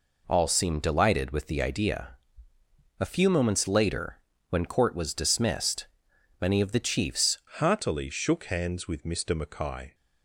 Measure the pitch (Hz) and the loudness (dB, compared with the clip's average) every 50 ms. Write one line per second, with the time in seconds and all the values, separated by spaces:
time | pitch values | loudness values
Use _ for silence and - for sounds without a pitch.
0 | _ _ _ _ _ - - 90 82 78 - - 101 90 78 78 - 82 76 78 | _ _ _ _ _ 0 2 2 4 4 2 0 0 0 0 0 0 0 2 4
1 | 95 110 95 71 67 65 69 76 - - 78 71 65 67 69 - 107 95 64 - | 4 4 4 2 0 -2 -4 -4 -4 -2 -4 -2 -2 -2 -2 -2 -2 -2 -2 -4
2 | - - - - _ _ _ - - - _ _ _ _ _ _ _ _ _ _ | -8 -14 -18 -20 _ _ _ -20 -20 -20 _ _ _ _ _ _ _ _ _ _
3 | 151 - - 175 185 196 185 156 123 113 101 - - 95 98 107 110 92 - - | -6 -4 0 2 4 4 6 4 4 4 2 0 0 2 4 4 4 4 0 -2
4 | 85 - - _ _ _ _ _ _ _ - 85 87 - - - 123 107 - 85 | -8 -10 -12 _ _ _ _ _ _ _ -2 -2 -2 0 2 2 2 2 2 -2
5 | 82 76 - - 80 - - - 117 110 80 - - - - - - _ _ _ | -4 -4 -4 -2 0 0 2 2 2 0 0 0 -2 -4 -4 -4 -10 _ _ _
6 | _ _ _ _ _ _ _ _ 90 92 101 101 101 95 - 120 - - - - | _ _ _ _ _ _ _ _ 0 2 4 2 2 2 0 -2 -2 0 -2 0
7 | 98 65 - - - - - - _ _ - - 147 165 214 214 - - 80 73 | -2 -2 0 0 0 0 0 -2 _ _ -6 -2 0 0 0 0 0 -4 -2 -2
8 | 67 69 - - - - 165 - - - 92 87 87 87 90 90 - - 82 78 | -4 -6 -6 -4 0 0 0 0 -2 -4 -4 -2 -2 -2 -4 -6 -4 -6 -6 -6
9 | _ 82 85 - - - 85 80 76 - - - 80 71 65 64 65 - _ _ | _ -6 -4 -4 -2 -2 -2 -2 -2 -8 -6 -6 -6 -4 -4 -8 -12 -14 _ _
10 | _ _ _ _ | _ _ _ _